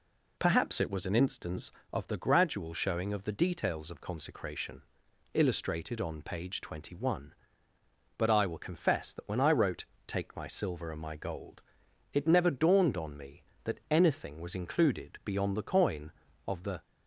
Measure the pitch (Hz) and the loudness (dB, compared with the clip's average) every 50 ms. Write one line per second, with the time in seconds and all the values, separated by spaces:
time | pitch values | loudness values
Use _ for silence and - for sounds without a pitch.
0 | _ _ _ _ _ _ _ _ - 175 165 240 - - - - 95 - 98 95 | _ _ _ _ _ _ _ _ 2 4 4 4 2 2 0 0 0 0 -2 -4
1 | - 92 101 117 139 131 - - - 87 90 92 - - - - _ _ - - | 0 2 4 4 4 4 2 -4 -4 -4 -4 -2 -4 -6 -8 -10 _ _ -6 -6
2 | - - 107 92 - 117 139 165 180 156 - 101 82 82 82 - - 98 87 87 | -4 -4 -6 -4 2 4 4 4 4 2 0 -6 -6 -6 -6 -2 -2 0 0 0
3 | 92 101 104 98 101 107 104 - 170 185 - - - 92 82 78 76 80 85 - | -2 -2 -4 -2 -4 -4 0 0 0 0 0 -2 -2 -2 -2 -4 -6 -10 -12 -8
4 | - - 87 80 - - - - - 76 73 - - - 64 65 _ _ _ _ | -6 -6 -6 -6 -6 -10 -10 -8 -8 -8 -6 -6 -8 -8 -10 -16 _ _ _ _
5 | _ _ _ _ _ _ _ - 151 135 113 - - - 85 85 80 - 120 110 | _ _ _ _ _ _ _ 2 2 2 2 0 -2 -2 -4 -4 -4 -6 -4 -4
6 | 98 82 80 78 73 - - 82 87 92 - - - - 80 78 - - 87 90 | -4 -4 -4 -6 -8 -8 -6 -6 -6 -6 -6 -8 -8 -8 -10 -10 -10 -12 -10 -4
7 | 120 131 101 67 69 69 - _ _ _ _ _ _ _ _ _ _ _ _ _ | -2 -2 -2 -2 -6 -14 -20 _ _ _ _ _ _ _ _ _ _ _ _ _
8 | _ _ _ - 113 110 110 107 101 92 82 80 - - 92 - - 190 147 - | _ _ _ 0 2 4 6 4 4 2 0 -4 -6 -8 -10 0 2 2 2 2
9 | - - - - - - 107 117 135 151 160 127 104 95 90 - - _ _ _ | -2 -8 -10 -10 -6 -4 0 2 4 4 6 6 4 2 2 -4 -10 _ _ _
10 | _ - - 98 87 _ - 82 78 76 - - 107 95 90 80 82 82 80 78 | _ -4 -4 -4 -4 _ -8 -8 -6 -4 -4 -2 -2 -2 -4 -4 -6 -6 -6 -6
11 | 78 78 78 73 - 87 80 71 78 82 - - _ _ _ _ _ _ _ _ | -6 -6 -8 -6 -6 -6 -6 -6 -8 -12 -16 -20 _ _ _ _ _ _ _ _
12 | _ _ - 143 139 160 165 180 170 175 139 - 160 165 190 196 185 143 92 90 | _ _ -2 0 4 6 6 6 6 4 2 4 4 6 6 6 4 4 2 0
13 | 80 76 73 71 69 67 71 - _ _ _ _ _ - 113 - _ _ 147 165 | -4 -6 -8 -10 -12 -14 -14 -18 _ _ _ _ _ -6 -6 -6 _ _ 4 6
14 | 180 165 139 - - 73 73 80 85 85 - 90 90 - - - 170 147 107 - | 6 4 4 0 -8 -10 -8 -6 -6 -4 -4 -4 -4 -2 2 4 4 4 2 0
15 | 71 73 - - _ - 95 98 98 101 98 107 - - - 190 180 117 82 73 | -8 -12 -16 -8 _ -2 0 0 0 0 0 -2 -2 2 4 4 4 4 2 -2
16 | 76 78 - _ _ _ _ _ _ - 98 87 87 98 92 82 _ _ _ _ | -8 -10 -14 _ _ _ _ _ _ -6 -6 -4 -4 -6 -6 -6 _ _ _ _
17 | _ | _